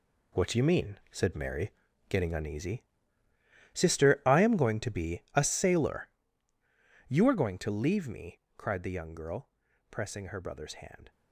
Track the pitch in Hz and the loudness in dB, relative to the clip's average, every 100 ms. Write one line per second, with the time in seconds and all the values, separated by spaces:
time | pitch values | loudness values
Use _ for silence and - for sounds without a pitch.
0 | _ _ _ - 90 113 143 175 - 98 | _ _ _ -2 0 2 2 2 0 -12
1 | _ - 98 - 67 67 101 _ _ _ | _ -2 -2 -2 -6 -4 -6 _ _ _
2 | _ 98 87 80 76 76 87 113 _ _ | _ 0 0 -2 -6 -6 -6 -8 _ _
3 | _ _ _ _ _ - - - 175 - | _ _ _ _ _ -20 -16 0 2 6
4 | 139 143 127 147 220 214 120 107 120 95 | 6 6 4 6 6 4 2 0 -4 -4
5 | 80 85 _ 139 143 - 185 175 135 - | -4 -6 _ 0 0 0 2 2 0 -4
6 | - _ _ _ _ _ _ _ _ _ | -14 _ _ _ _ _ _ _ _ _
7 | - 135 247 233 113 92 - 104 135 208 | -2 4 4 4 -2 -2 -4 -2 0 -2
8 | 143 95 85 - _ - - 95 95 90 | -4 -10 -14 -16 _ -10 -6 -4 -4 -6
9 | 80 82 80 101 - _ _ _ _ - | -8 -10 -8 -8 -10 _ _ _ _ -8
10 | 104 101 95 98 90 - 76 - - - | -8 -8 -10 -10 -10 -10 -12 -14 -18 -20
11 | - _ _ | -20 _ _